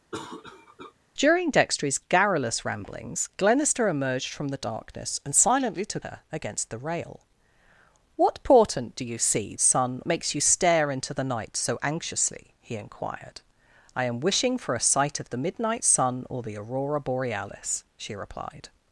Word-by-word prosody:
During 325 +3 +4
Dextry's 145 - +2
garrulous 175 - +1
ramblings, 110 -6 -6
Glenister 235 +2 +3
emerged 135 -5 -3
from 145 -3 -7
the 135 -1 -7
darkness - - -7
and 140 0 -6
silently 245 -8 +5
took 210 - -8
her, - - -13
against 150 -10 -6
the 115 - -10
rail. 165 +7 -8 1.0
"What 360 +5 +1
portent 220 - +4
do - - -7
you 120 -2 -8
see - - +1
sun 125 -1 +4
makes 170 -2 -1
you 145 - -5
stare 160 -1 +5
into 135 +1 -5
the 135 -2 -5
night 115 -6 -5
so - - -1
anxiously?" 155 +4 -2
he - - -10
inquired. - - -11 0.5
"I 130 -1 -2
am 120 +1 -5
wishing 250 +8 +2
for - - -5
a - - -4
sight 140 +2 +3
of - - -11
the 120 - -8
midnight 225 - -4
sun 125 -1 +4
or 125 - -7
the 110 -2 -11
aurora 135 +7 -5
borealis," 130 -3 -4
she - - -10
replied. - - -13
145 Hz, 150 wpm, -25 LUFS, 125-195 Hz, 1.0 s, silently